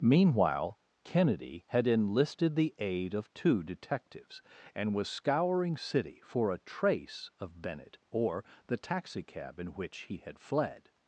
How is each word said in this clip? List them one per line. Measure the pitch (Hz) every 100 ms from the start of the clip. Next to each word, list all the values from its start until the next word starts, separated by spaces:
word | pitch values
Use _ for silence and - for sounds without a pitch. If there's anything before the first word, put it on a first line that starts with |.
Meanwhile, | 117 156 196 117 85 71 82 - _ _
Kennedy | - 170 175 65 64 85 _
had | 123
enlisted | 120 113 104 107 147 - 165
the | 151 160 -
aid | 104 92 92
of | 104 -
two | - 175 113
detectives | 78 90 - 139 _ - _ - _ - -
and | 98 104
was | 101 98
scouring | - - 143 180 180 180
city | 156 - 143 80 -
for | - 127 107
a | 90
trace | - - 202 113 69 - - _
of | 92 85
Bennett | 90 76 64 - _
or | 113 110 85 - - -
the | 120
taxicab | - 180 - - - 82 67 76
in | 87
which | 76 87 - -
he | 95
had | - -
fled. | - 143 135 107 _ _